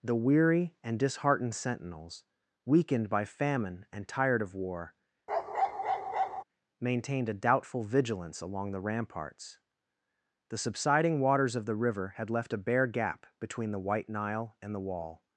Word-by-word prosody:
The 120 +1 +1
weary 160 +8 +5
and 115 -1 -3
disheartened 135 -2 +2
sentinels, 85 -8 -6 0.4
weakened 135 -5 +4
by 105 0 +1
famine 105 -5 -2
and 100 -2 -10
tired 135 -3 +3
of 100 -2 -6
war, 90 -3 -7 1.8
maintained 125 +1 -1
a 110 - -1
doubtful 125 +4 +2
vigilance 110 - 0
along 100 +3 -6
the 95 -1 -5
ramparts. 110 +3 -6 0.9
The - - -6
subsiding 150 +1 +3
waters 135 -2 +4
of 115 -4 -3
the 115 - -1
river 105 -4 -1
had 110 -1 -6
left 115 0 -2
a 105 -4 -3
bare 125 +5 +4
gap 115 - -2
between 110 -3 -5
the 100 - -4
White 105 +3 -2
Nile 110 +1 -4
and 105 +1 -7
the 95 - -6
wall. 85 -4 -7
115 Hz, 145 wpm, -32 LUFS, 100-130 Hz, 1.8 s, weary